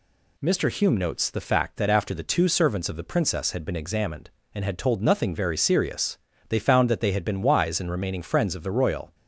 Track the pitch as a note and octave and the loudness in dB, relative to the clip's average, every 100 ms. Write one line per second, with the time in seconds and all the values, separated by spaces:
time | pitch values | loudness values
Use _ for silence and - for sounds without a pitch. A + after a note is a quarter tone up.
0 | _ _ _ _ D3 F#3+ C3+ - G3+ G#2+ | _ _ _ _ -2 0 0 2 2 4
1 | F2 - - - - E2+ D2 - G2+ G#2 | 0 -2 -4 -4 0 0 0 -2 2 2
2 | - E2+ E2 - F3+ - D#3 G#2 - D#2+ | 2 -6 -2 2 2 4 2 2 -4 -6
3 | - - - D2 - F2+ D#2+ E2+ D2+ G#2+ | -2 -2 0 -2 -4 -4 -4 -4 -2 -2
4 | G2+ D#2+ - _ _ G#2+ G2 F#2 C3+ G#2+ | -2 -4 -14 _ _ -4 -4 -2 0 2
5 | A#2 G3 G#2 E2 F#2 D#2 - F3+ D#2 - | 2 2 0 0 -2 0 2 2 0 -4
6 | - - _ _ _ A2 - B2+ B2 A2+ | -8 -8 _ _ _ -2 4 4 4 2
7 | G#2+ F#2+ F2 G2 A#2 C3+ E2+ E2 F2 F2 | 2 0 -2 0 2 2 0 -2 -4 -2
8 | F#2+ F#2+ - D3+ G#2 E2+ F#2 G#2+ B2 D2 | -4 -4 -2 0 0 -2 -4 0 0 -2
9 | D2 _ | -8 _